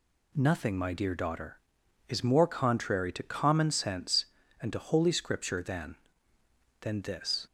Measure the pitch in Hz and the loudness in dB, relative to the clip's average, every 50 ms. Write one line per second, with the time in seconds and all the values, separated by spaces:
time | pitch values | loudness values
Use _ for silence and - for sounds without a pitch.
0 | _ _ _ _ _ _ _ 147 127 143 170 - - 120 95 92 90 92 90 87 | _ _ _ _ _ _ _ 2 2 2 2 2 0 -2 -2 0 -2 -2 -2 0
1 | 101 95 90 85 92 82 82 - 78 76 - _ _ _ _ _ _ _ _ _ | 0 -2 0 -2 -4 -4 -4 -6 -10 -14 -14 _ _ _ _ _ _ _ _ _
2 | _ - 120 - - 120 127 151 170 165 - - 135 123 120 110 - - 107 92 | _ -6 -6 -2 2 4 6 6 6 4 2 0 2 2 2 2 0 0 -2 0
3 | 92 90 - - - _ - - - 143 156 156 156 156 147 - - 107 95 90 | 0 -4 -6 -8 -10 _ -6 2 4 4 4 4 4 2 0 -2 -2 -2 -4 -4
4 | - - - - - _ _ _ _ _ _ _ - 110 - - - - - 160 | -4 -2 -2 -2 -2 _ _ _ _ _ _ _ -6 -6 -6 -6 -2 2 2 4
5 | 165 175 165 - - - 107 - - - 98 90 90 - 95 87 78 76 80 _ | 4 4 2 0 -2 -2 -4 -4 -2 -4 -4 -4 -4 -4 -6 -6 -8 -10 -14 _
6 | _ _ _ _ _ _ _ _ _ _ _ _ _ _ _ _ - 113 107 104 | _ _ _ _ _ _ _ _ _ _ _ _ _ _ _ _ -6 -4 -4 -4
7 | 95 - 92 78 - - - - - _ | -4 -6 -8 -8 -4 -4 -4 -4 -4 _